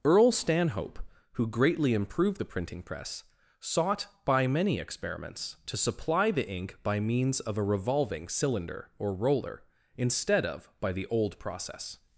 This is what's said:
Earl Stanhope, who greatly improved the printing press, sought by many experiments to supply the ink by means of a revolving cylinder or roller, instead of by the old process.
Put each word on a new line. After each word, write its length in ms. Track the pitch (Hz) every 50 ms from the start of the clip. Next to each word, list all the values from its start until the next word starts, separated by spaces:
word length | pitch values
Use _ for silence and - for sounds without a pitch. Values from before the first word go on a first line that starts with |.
| -
Earl 280 | 143 170 202 233 254
Stanhope, 680 | 226 - - - 160 165 175 160 101 90 76 - - - - - - - _ _ -
who 120 | - 120
greatly 480 | 110 107 110 131 160 165 - 151 131 113
improved 480 | 107 101 - - - 180 208 196 -
the 60 | 107
printing 380 | - - 95 87 - 90 87 -
press, 420 | - - 73 - - - - - _ _ _ _ _ _ _
sought 480 | - - - 170 165 185 208 - - - _ _ _
by 220 | - 131 131 131
many 320 | 127 131 156 190 208 143 87
experiments 800 | 80 - - - - 87 85 82 80 80 - - - - - _ _
to 120 | - -
supply 540 | 107 - 120 104 - - - 160 175 202 226
the 180 | 202 143 107 -
ink 300 | 98 90 90 92 - - _
by 180 | 104 104 104
means 400 | 104 110 117 123 131 135 135 -
of 160 | - 110 104
a 60 | 107 101
revolving 640 | 98 104 98 92 120 135 147 139 - 95 78 82 -
cylinder 640 | - - - 143 123 98 85 80 - - - - _
or 160 | _ 104 101 95
roller, 520 | 90 110 135 143 123 104 - - - - _ _ _ _ _ _
instead 480 | - 123 123 - - - - 208 190 113
of 240 | 85 69 82 - - _ _
by 140 | - 98 90
the 120 | 95 95
old 300 | - 117 113 107 101 - -
process. 600 | - 101 87 95 - - - - - - - _ _ _ _